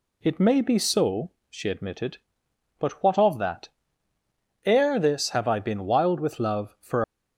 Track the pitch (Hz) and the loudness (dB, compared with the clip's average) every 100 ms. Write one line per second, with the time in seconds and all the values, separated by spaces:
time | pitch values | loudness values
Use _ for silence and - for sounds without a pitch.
0 | _ _ 156 151 196 277 247 233 - - | _ _ -4 2 2 4 2 0 0 0
1 | 131 98 170 _ _ - 104 95 98 87 | 0 -2 -8 _ _ -8 -6 -6 -8 -6
2 | 127 - _ _ _ _ _ _ 143 - | -8 -8 _ _ _ _ _ _ -6 0
3 | 190 190 208 127 95 85 - _ _ _ | 0 4 2 2 -6 -6 -18 _ _ _
4 | _ _ _ _ _ _ 190 240 285 262 | _ _ _ _ _ _ 2 2 2 2
5 | 151 143 - 123 113 107 101 104 92 123 | 0 0 -2 -2 0 0 -2 -4 0 2
6 | 175 170 151 - 110 104 104 _ - 123 | 2 0 -4 -2 -2 -2 -6 _ -4 -2
7 | 110 _ _ | -2 _ _